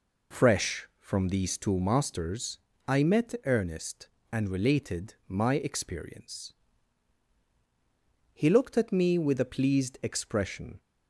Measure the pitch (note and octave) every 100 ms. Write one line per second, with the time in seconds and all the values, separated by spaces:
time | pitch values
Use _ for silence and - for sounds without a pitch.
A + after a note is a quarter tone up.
0 | _ _ _ - B2+ G2 - - - _
1 | - G2+ F#2 F#2+ F2+ - - F#2 F#2 B2+
2 | C#3 - E2 G#2+ - - _ _ - C3+
3 | D3+ G#3+ A#3 A#3+ C#3 A#2+ F2+ D#2+ - -
4 | - _ _ A2+ G2+ F#2 A2+ C#3+ - F2
5 | G#2 _ _ F#2+ A2+ C#3 - - - F2
6 | - - - - - _ _ _ _ _
7 | _ _ _ _ _ _ _ _ _ _
8 | _ _ _ _ D3+ A3 C4 - A3 F#3
9 | F3 F3 D3+ C3+ B2+ - C3+ C3+ B2+ -
10 | A2+ - - G#2+ F#2+ - D2 - _ _